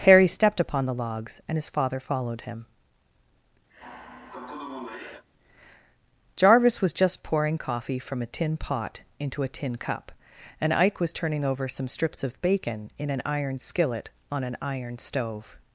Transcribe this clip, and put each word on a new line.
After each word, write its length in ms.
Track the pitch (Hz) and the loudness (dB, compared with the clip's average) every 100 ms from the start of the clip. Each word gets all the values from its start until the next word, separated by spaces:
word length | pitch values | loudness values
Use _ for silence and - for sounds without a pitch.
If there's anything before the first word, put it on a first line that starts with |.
Harry 220 | - 185 185 | 10 10 10
stepped 320 | - 214 - | 6 4 4
upon 280 | 165 139 131 | 0 0 0
the 80 | |
logs 460 | 123 117 110 113 - - | -2 -2 -4 -6 -10 -4
and 80 | |
his 140 | 160 - | -2 0
father 300 | - 131 135 | 0 0 -2
followed 420 | - 131 120 117 | -4 -4 -2 -6
him. 240 | - 113 113 _ _ _ _ _ _ _ _ _ _ - - - - - - - 123 139 139 127 120 - - - _ _ _ _ - - _ _ _ _ _ | -8 -12 -14 _ _ _ _ _ _ _ _ _ _ -20 -20 -18 -18 -20 -16 -14 -12 -12 -10 -10 -10 -12 -14 -16 _ _ _ _ -20 -20 _ _ _ _ _
Jarvis 460 | - 190 240 240 - | 4 8 8 6 4
was 120 | 180 | 0
just 300 | - 185 - | 2 2 2
pouring 340 | - 151 151 156 | -2 0 0 -2
coffee 420 | - 120 - 127 | -2 -4 -4 -6
from 220 | - 127 | -6 -6
a 60 | 117 | -4
tin 300 | - 156 156 | -2 -2 -2
pot 460 | - 127 107 - - _ | -2 -2 -4 -10 -20 _
into 220 | 143 - | -6 -2
a 60 | 135 | -4
tin 280 | - 135 120 | -2 -4 -4
cup, 340 | - 117 - - - - - - | -4 -6 -8 -20 -20 -20 -20 -4
and 120 | 156 | 0
Ike 260 | - 190 - | 4 2 2
was 140 | 170 | -4
turning 320 | - 160 151 | -2 -2 0
over 240 | 139 135 135 | 0 -2 -2
some 180 | - 131 | -4 -4
strips 380 | - 160 - | -2 -2 -2
of 160 | 131 - | -4 -2
bacon 500 | 180 196 - 107 107 - | 0 0 -2 -6 -10 -6
in 100 | 147 | -4
an 140 | 135 | -2
iron 340 | - 147 139 131 | -2 -4 -4 -2
skillet 500 | - - 147 113 - _ _ | -2 2 2 0 -8 _ _
on 120 | 143 | -4
an 140 | 127 123 | -4 -4
iron 380 | 139 135 123 120 | -4 -4 -6 -4
stove. 600 | - 139 113 107 110 - _ | -2 -2 -2 -6 -12 -20 _